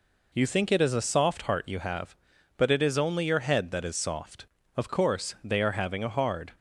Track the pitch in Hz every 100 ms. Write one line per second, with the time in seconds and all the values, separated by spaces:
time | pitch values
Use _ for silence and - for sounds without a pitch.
0 | _ _ _ 120 127 190 202 190 147 123
1 | - 147 160 - - 95 - 95 90 87
2 | 90 - _ _ _ - 127 139 147 135
3 | 156 170 160 160 131 135 87 87 85 -
4 | - 78 - - - _ _ - - -
5 | 185 98 - - 104 101 104 101 92 95
6 | 117 135 131 87 85 -